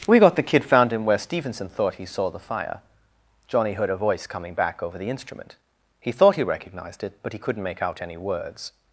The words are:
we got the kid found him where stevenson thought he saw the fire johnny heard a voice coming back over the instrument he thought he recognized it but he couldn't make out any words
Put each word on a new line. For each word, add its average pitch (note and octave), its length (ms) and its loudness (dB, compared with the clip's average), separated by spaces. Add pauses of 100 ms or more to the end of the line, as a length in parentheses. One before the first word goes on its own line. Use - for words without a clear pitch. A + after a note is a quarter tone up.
we A3+ 120 8
got F#3 160 8
the D3+ 80 0
kid - 220 2
found B2 260 6
him A2 140 -4
where G#2 120 4
stevenson B2+ 520 -6
thought F#2+ 260 -2
he F#2+ 100 -12
saw F#2 240 -4
the F2+ 100 -10
fire - 420 -8 (680)
johnny A2 260 0
heard F#2+ 160 -2
a F#2+ 60 0
voice F#2+ 340 -2
coming F2 260 -10
back E2+ 280 -2
over F2 160 -8
the F#2+ 120 -8
instrument - 460 -12 (440)
he A#2+ 120 -6
thought F#3+ 240 6
he D3 80 -2
recognized F2 600 -8
it G2+ 180 -10
but A#2+ 120 -8
he G#2+ 60 -12
couldn't G#2+ 240 -6
make F2+ 200 -6
out F2+ 180 -6
any E2+ 160 -12
words F2+ 540 -8 (220)